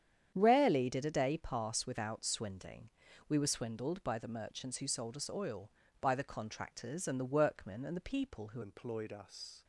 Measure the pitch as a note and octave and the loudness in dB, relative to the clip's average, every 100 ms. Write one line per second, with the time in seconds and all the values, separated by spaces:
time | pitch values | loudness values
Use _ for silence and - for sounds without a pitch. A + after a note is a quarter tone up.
0 | _ _ _ F#3 A3 C4+ C#4 C#3+ B2+ C3 | _ _ _ 6 8 10 8 6 4 0
1 | D3 D3+ C3 D#3+ - B2 A2 A#2+ - A#2 | 0 2 2 2 -2 -2 -2 -2 -4 -4
2 | G#2+ A2 - - G#2+ F#2+ - A1+ A#2 _ | -4 -4 -4 -4 -4 -6 -12 -16 -18 _
3 | - - _ D3+ C#3+ - A#2 A2+ C3 F3+ | -20 -20 _ 2 2 0 -4 -2 -2 -2
4 | C3 A2+ A2+ A2+ G#2 - C3 - C3+ - | -2 -2 -4 -6 -6 -8 -8 -6 -4 -4
5 | A#2 C#3+ - F#3+ F#3 G2+ G2+ _ _ _ | -4 -6 -6 -4 -4 -6 -12 _ _ _
6 | C3+ C3 C3+ - A2 - - - A#2 D#3 | 2 2 -2 -6 -8 -6 -8 -8 -8 -4
7 | F3 C3 B2+ C#3+ D3+ - - G2+ C#3+ F3 | -2 -2 2 4 4 2 -10 -8 -6 -6
8 | - C#4 C4 - G#2 A#2 G2+ - B2 A2+ | -4 -4 -4 -8 -10 -10 -12 -10 -6 -4
9 | G#2+ G#2 G2 - - - | -6 -10 -14 -14 -14 -14